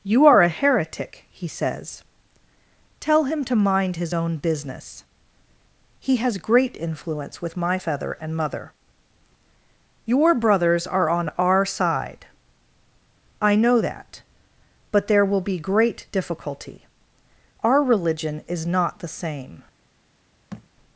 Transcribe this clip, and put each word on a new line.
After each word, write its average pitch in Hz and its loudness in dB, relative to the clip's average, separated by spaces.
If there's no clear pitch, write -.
"You 233 4
are 262 8
a 175 4
heretic," - -2
he - -10
says. - -6
"Tell 311 2
him 294 -2
to 254 0
mind 190 2
his 170 -4
own 165 -2
business." 143 -6
"He 262 0
has 220 -2
great 247 2
influence 151 -6
with 170 -6
my 175 0
feather 143 -4
and 160 -6
mother." 147 -6
"Your 294 4
brothers 175 2
are 180 0
on 170 0
our 190 4
side." 160 -4
"I 208 2
know 233 4
that, - -6
but 202 2
there 202 4
will 196 0
be 185 -4
great 202 0
difficulty. - -8
Our 277 4
religion 165 0
is 165 -4
not 175 0
the 170 -10
same. 147 -10